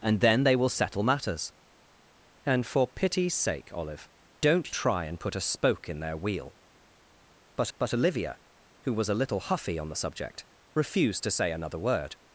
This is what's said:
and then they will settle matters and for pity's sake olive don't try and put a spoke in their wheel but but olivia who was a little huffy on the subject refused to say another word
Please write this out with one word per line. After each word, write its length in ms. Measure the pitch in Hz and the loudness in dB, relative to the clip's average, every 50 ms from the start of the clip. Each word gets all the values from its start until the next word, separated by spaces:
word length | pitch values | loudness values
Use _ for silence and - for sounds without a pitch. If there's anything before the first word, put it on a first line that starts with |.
and 180 | - 110 110 101 | 2 2 2 6
then 240 | 117 113 110 120 139 | 6 6 6 6 6
they 120 | 139 131 | 4 4
will 140 | 123 127 127 | 4 4 0
settle 340 | - - 104 92 - 98 104 | 2 0 -2 -2 0 0 2
matters 500 | 120 139 143 - - 85 76 - - _ _ _ _ _ _ _ _ _ _ _ _ _ _ _ _ _ _ _ | 2 0 0 0 -4 -4 -4 -6 -10 _ _ _ _ _ _ _ _ _ _ _ _ _ _ _ _ _ _ _
and 200 | 143 131 123 120 | 2 2 2 2
for 220 | - - 139 127 | 2 2 2 2
pity's 480 | - _ - 202 185 - 185 180 180 - | 2 _ -2 -2 0 2 0 0 0 0
sake 360 | - - - 82 69 - - | 0 0 -2 -2 -2 -6 -8
olive 380 | - 87 80 78 76 73 - - _ _ _ _ _ _ | -8 -6 -6 -6 -8 -10 -14 -20 _ _ _ _ _ _
don't 340 | - 147 165 180 156 - | 4 4 4 4 0 -4
try 360 | - - - 127 101 90 82 | -8 -2 0 2 2 2 -2
and 140 | 78 87 | -4 -6
put 160 | - - 101 - | -4 -4 -4 -4
a 60 | 95 | -2
spoke 500 | - - - - - 135 113 - - - | -4 -4 -4 0 2 2 2 0 -4 -8
in 100 | 78 76 | -8 -6
their 160 | 78 80 80 | -4 -6 -6
wheel 400 | 80 87 104 101 80 65 65 - - _ _ _ _ _ _ _ _ _ _ _ _ _ _ - _ _ _ _ | -4 -2 -2 -2 -4 -6 -10 -16 -20 _ _ _ _ _ _ _ _ _ _ _ _ _ _ -20 _ _ _ _
but 160 | - 120 - - _ | -4 -4 -4 -2 _
but 160 | 127 120 - | -2 0 2
olivia 460 | 117 135 180 165 120 85 69 62 - _ _ _ _ _ _ _ _ | 2 2 2 2 0 -4 -4 -8 -12 _ _ _ _ _ _ _ _
who 120 | - 131 117 | -4 -2 0
was 160 | 107 107 98 | 0 0 0
a 40 | 101 | 0
little 260 | 110 135 - 107 95 | 0 0 0 -2 -4
huffy 400 | - - 185 - - - 85 78 | -2 -2 -4 -2 -2 -4 -4 -4
on 100 | 78 78 | -6 -6
the 60 | 76 | -6
subject 500 | - - 80 - - - - - - - _ _ _ _ _ _ | -6 -6 -6 -6 -6 -10 -10 -10 -14 -20 _ _ _ _ _ _
refused 500 | 151 147 - - 196 156 113 95 - - | -2 -2 0 2 2 2 2 2 0 -4
to 80 | 110 | -4
say 200 | - - 98 87 | -2 0 0 -2
another 280 | 82 82 80 76 85 80 | -2 -4 -6 -6 -6 -4
word 380 | 87 120 123 87 71 69 - - - _ | -2 0 0 -2 -2 -8 -12 -16 -20 _